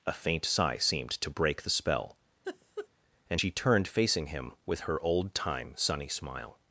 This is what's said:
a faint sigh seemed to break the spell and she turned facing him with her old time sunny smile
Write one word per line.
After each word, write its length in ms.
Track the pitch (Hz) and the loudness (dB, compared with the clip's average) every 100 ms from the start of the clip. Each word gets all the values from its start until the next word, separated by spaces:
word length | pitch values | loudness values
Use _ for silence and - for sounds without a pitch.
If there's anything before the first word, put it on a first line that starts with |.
| - | -4
a 60 | |
faint 320 | - 87 82 | -2 0 0
sigh 320 | - - 80 60 | 0 2 2 2
seemed 340 | - 76 62 | 0 0 -4
to 180 | - 76 | -4 -4
break 320 | 71 78 73 | 2 2 2
the 80 | - | -2
spell 480 | - - 65 - - _ _ 381 - _ - 415 _ _ _ _ | 0 2 0 -2 -14 _ _ -12 -12 _ -12 -12 _ _ _ _
and 120 | 87 | 0
she 140 | 98 | 0
turned 360 | - 131 107 92 | 0 4 6 4
facing 400 | - 113 87 73 | 2 2 2 -2
him 260 | 78 62 - | -6 -8 -10
with 160 | - 82 | -4 -4
her 200 | - 78 | 0 0
old 340 | 82 87 95 | 2 2 2
time 380 | - 87 67 60 | -2 -2 -2 -6
sunny 320 | - - 76 71 | -4 -2 -2 -4
smile 500 | - 69 65 57 - _ | -6 -6 -8 -10 -16 _